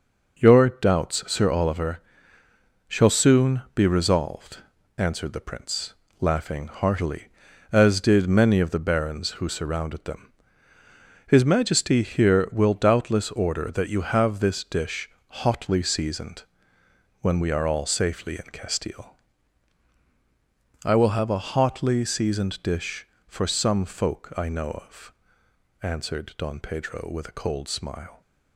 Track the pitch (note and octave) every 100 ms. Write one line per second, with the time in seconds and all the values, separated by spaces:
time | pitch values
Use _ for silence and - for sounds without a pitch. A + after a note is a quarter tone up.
0 | _ _ _ _ A#2 B2 B2+ - G2+ F2+
1 | - - - - G2 E2 E2 D#2+ E2 E2+
2 | _ _ _ _ _ _ _ _ _ -
3 | A2 - C#3 B2+ C3 B2+ - - G2 F2+
4 | E2 F2 D2+ - - - _ _ _ -
5 | F2+ D#2+ D2+ - - - - - - _
6 | _ _ F2 D#2+ - D2+ D2+ - F#2+ F#2
7 | E2 D2 - _ - _ _ A2 G#2+ F#2+
8 | - G#2 F#2 F#2+ A2+ G2 E2+ E2 D#2+ E2
9 | D#2 D2+ D#2 - E2+ - D2+ D#2+ D#2+ D#2
10 | - D2 - _ _ _ _ _ _ _
11 | - _ _ C3+ B2+ G#3 B3 D3 - B2+
12 | A2+ - G#2+ F#2+ F#2 A2+ G#2 G2+ G#2 A#2+
13 | - A2 - A2 F2+ D#2+ - F#2 F2+ G2+
14 | F2 A2+ A2+ G2+ G2+ - - F2 D#2 -
15 | - _ _ - - - - F#2 F2+ -
16 | D#2 D2+ D#2 - _ _ _ _ _ _
17 | _ _ F#2 F2 E2+ D2+ D#2+ D2+ C#2+ -
18 | F2+ E2 - D#2+ - - - - - -
19 | - _ _ _ _ _ _ _ _ _
20 | _ _ _ _ _ _ _ _ - A2+
21 | A#2 A2+ A2 G2 - C3 C3 - B2+ B2
22 | A#2 - G#2+ G#2 F#2+ - - F2 - -
23 | - _ _ - F#2 - A2+ G2+ F2+ -
24 | F#2 - - - E2+ E2 D2+ - - -
25 | - _ _ _ _ _ _ _ F#2 D#2+
26 | - D2+ D2+ - D#2+ D2 - D#2 - -
27 | E2 E2+ D2+ - F2 C#2+ C#2 - C#2 -
28 | - - _ _ _